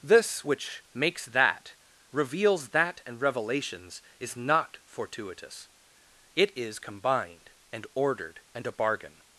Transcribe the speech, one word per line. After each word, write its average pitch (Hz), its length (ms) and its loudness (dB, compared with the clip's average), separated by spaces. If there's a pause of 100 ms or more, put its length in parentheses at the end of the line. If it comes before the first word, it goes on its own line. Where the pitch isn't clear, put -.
This 214 400 6
which - 400 -2 (100)
makes 156 320 0
that - 500 2 (360)
reveals 151 580 2
that 170 360 0
and 120 160 -10
revelations 120 800 -2 (180)
is 123 160 -8
not 143 500 0
fortuitous - 840 -10 (640)
it 196 220 2
is 113 220 -8
combined 101 760 -4 (200)
and 113 220 -12
ordered 123 460 -2 (140)
and 117 120 -10
a 117 60 -4
bargain. 104 500 -2 (160)